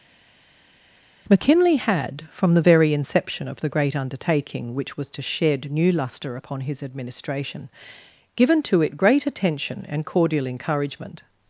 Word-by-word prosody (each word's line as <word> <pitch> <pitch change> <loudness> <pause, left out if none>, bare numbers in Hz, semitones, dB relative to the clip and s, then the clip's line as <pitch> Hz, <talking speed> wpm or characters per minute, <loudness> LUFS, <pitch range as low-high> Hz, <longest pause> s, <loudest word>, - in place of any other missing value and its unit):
McKinley 310 - +6
had, 170 - -2
from 185 -3 +2
the 170 - +6
very 160 -2 +6
inception 145 -2 -2
of - - -10
the 155 - -2
great 145 -1 0
undertaking 135 -2 -3
which 140 - -6
was 145 -2 -8
to 140 - -9
shed 145 -3 -1
new 165 +5 +3
lustre 135 -4 -4
upon 140 0 -9
his 140 +1 -7
administration, 135 +1 -8 0.7
given 305 +6 +5
to 180 - +2
it 145 - -2
great 255 - +4
attention 180 - -3
and 150 +1 -4
cordial 160 -6 +1
encouragement. 140 +2 -5
150 Hz, 140 wpm, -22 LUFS, 140-175 Hz, 0.7 s, McKinley